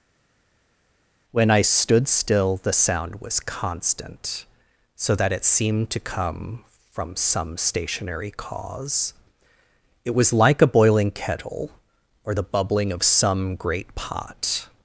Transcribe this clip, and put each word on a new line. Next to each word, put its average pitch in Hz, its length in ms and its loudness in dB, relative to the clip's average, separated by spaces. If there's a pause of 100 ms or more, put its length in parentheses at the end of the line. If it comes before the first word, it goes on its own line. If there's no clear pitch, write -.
(1300)
When 113 180 4
I 107 120 8
stood - 460 4
still 95 560 2
the 98 80 -2
sound 85 480 0
was - 220 -6
constant, - 1040 -8 (500)
so - 200 0
that 95 180 0
it - 100 -4
seemed 110 460 0
to 110 100 -4
come 90 640 -6 (300)
from 85 240 -6
some 82 400 -2
stationary 87 720 -6
cause. - 840 -8 (920)
It 120 100 -2
was 123 160 4
like 120 300 6
a 151 60 8
boiling 107 440 6
kettle - 580 -6 (540)
or 107 100 -4
the 101 120 -2
bubbling 101 480 0
of 87 100 -4
some 95 540 2
great 87 400 -4
pot. - 720 -8 (160)